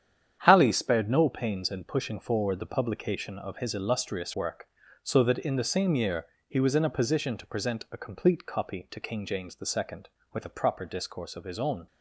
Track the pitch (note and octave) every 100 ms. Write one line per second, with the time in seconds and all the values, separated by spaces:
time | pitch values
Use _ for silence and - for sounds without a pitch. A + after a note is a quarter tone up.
0 | _ _ _ _ - F#3+ C3 - - A#2
1 | G#2 C3+ D#3+ - A2+ F#2+ F#2 F#2+ - C3+
2 | - G#2 - A2+ G2+ F#2+ G#2 - A#2+ G#2
3 | - G2 - F#2+ G2 - A#2+ G2+ G2 B2+
4 | - F#2 F2 G2 E2+ - - _ - _
5 | - C#3 A#2+ B2+ D3+ C3+ A2+ F#3 G3 C#3+
6 | A2 E2+ - _ _ C3 C3 D3 D#3 -
7 | B2 D#3 C#3 G#2 - G#2+ A2 A2+ - -
8 | - F#2+ F#3 F3+ - - - F#2 - -
9 | - A2 G2 F#2+ F2+ - - A2 - F2+
10 | - _ _ - - - B2+ - F2+ F#2
11 | - - E2+ - F2+ F2+ C#3+ G#2 F#2 _